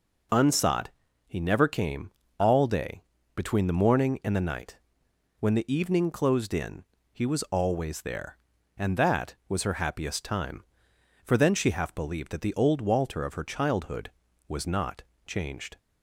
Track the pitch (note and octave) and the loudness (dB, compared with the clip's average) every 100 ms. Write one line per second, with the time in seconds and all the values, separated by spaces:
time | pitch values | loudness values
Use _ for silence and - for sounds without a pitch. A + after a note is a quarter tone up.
0 | _ _ _ A2+ C#3+ - E2+ B1 - _ | _ _ _ 4 6 4 2 0 -4 _
1 | _ _ _ F#2+ E2+ A2 D3 - F2 C#2 | _ _ _ -4 0 4 2 2 -4 -4
2 | F#2+ _ _ - G#2 C3 C3+ F#2+ - - | -10 _ _ 2 4 6 4 0 -4 -10
3 | _ _ _ - F2+ G#2+ F#2 F2 G#2 B2+ | _ _ _ -8 0 2 2 4 4 4
4 | C3+ C3 G#2+ G2+ F2 B1+ - - _ _ | 2 -2 -2 0 0 -4 -10 -20 _ _
5 | _ _ _ _ G#2+ A2 - C#3+ F3+ F3+ | _ _ _ _ 0 0 0 -2 2 2
6 | F3 - C#3 B2+ G#2+ F2 A1+ G1+ - _ | 0 0 2 2 0 -4 -4 -12 -18 _
7 | _ - B2 D3+ - F#2 F2+ E2+ D#2+ D2+ | _ -4 -2 -2 -2 0 0 0 -4 -6
8 | - A#1 - - _ _ _ - G2 F#2 | -8 -8 -10 -18 _ _ _ -4 -2 2
9 | D#3+ F#2 - - _ F#2+ G#2 F2+ D#2+ - | 2 2 -4 -14 _ -2 -2 -2 -4 -4
10 | D2 - - G#2 C2+ - _ _ _ _ | -6 -6 -4 -4 -4 -10 _ _ _ _
11 | _ _ - A#2+ D#3 G3+ - F2 E2 - | _ _ 0 4 4 4 0 0 -4 -4
12 | D2+ E2 D2 E2 G#2 G2 C3+ D3+ G#2 A#2+ | -6 -6 -6 -6 -4 2 2 2 0 0
13 | C3+ - C#2+ - D#2+ - D3 G#2 - B1 | 0 -4 -6 -6 -8 -4 -2 -2 -4 -10
14 | - _ _ _ _ D2+ F2+ F#2+ C#2 - | -10 _ _ _ _ -6 -2 -2 -4 -8
15 | - _ - G#2 D2 B1+ - - _ _ | -20 _ -8 -6 -6 -8 -14 -16 _ _